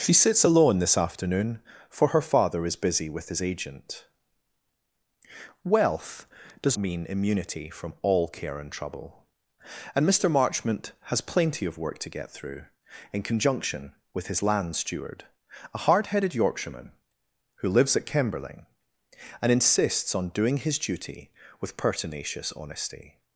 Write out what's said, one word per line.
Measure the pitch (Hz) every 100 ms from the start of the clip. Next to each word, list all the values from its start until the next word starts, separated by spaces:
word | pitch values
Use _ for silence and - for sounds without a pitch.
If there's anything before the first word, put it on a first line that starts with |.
She | -
sits | 175 226 214
alone | 180 165 151 92
this | 87 -
afternoon, | 85 - 90 92 110 113 - - -
for | - 147
her | 160
father | - 135 92 85
is | 85
busy | - 95 82 80
with | 76 -
his | 85
agent. | 92 90 71 67 - - _ _ _ _ _ _ _ _ _ _ _ _ _ - - _
Wealth | 175 214 143 78 - - - - - -
does | 139 104
mean | 98 87 82
immunity | 98 101 101 85 78 76
from | - 82 -
all | 101 92 82
care | - 80 71
and | 71
trouble; | - 73 71 67 - _ _ _ _ - - - 139
and | 156
Mister | 190 180
Marchmont | 147 127 - 117 110 - _ -
has | 127
plenty | - 185 165 - 92
of | 82
work | 78 -
to | 80 78
get | -
through, | - 71 69 - _ _ - -
in | 104
conjunction | - 113 139 131 - 71 69 _ _
with | 92 87
his | 92
land | 104 104 87
steward, | 82 - 80 69 - - _ _ - -
a | -
hard | - 185 208
headed | 208 196
Yorkshireman, | 120 98 - - 62 62 _ _ _ _ _ _ _
who | 98
lives | 104 139 -
at | -
Kemberling, | 147 123 76 67 - - _ _ _ _ - - -
and | 120
insists | 123 - - 175 - -
on | 98 90 101
doing | 113 143
his | 156 143
duty | - 87 - 71 - _ - -
with | 98 -
pertinacious | 120 - 87 76 71 - - -
honesty. | 76 73 - - - _ _